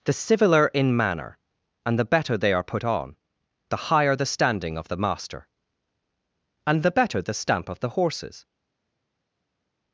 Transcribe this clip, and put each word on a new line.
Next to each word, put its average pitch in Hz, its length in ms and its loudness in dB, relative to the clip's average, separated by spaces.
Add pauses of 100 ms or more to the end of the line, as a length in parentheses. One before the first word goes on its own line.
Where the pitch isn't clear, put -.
The 143 80 2
civiler 175 600 4
in 135 240 2
manner, 85 400 -2 (480)
and 117 140 0
the 117 60 2
better 151 300 0
they 101 180 2
are 90 100 2
'put - 200 -6
on,' 95 320 -4 (540)
the - 240 -2
higher 147 220 4
the 135 100 -2
standing 101 500 -2
of 80 120 -8
the 87 100 -6
master, 90 500 -6 (1200)
and 156 160 0
the 175 80 2
better 202 320 0
the 107 140 -6
stamp - 340 -2
of 90 120 -8
the 123 80 -4
horses. - 580 -4 (1500)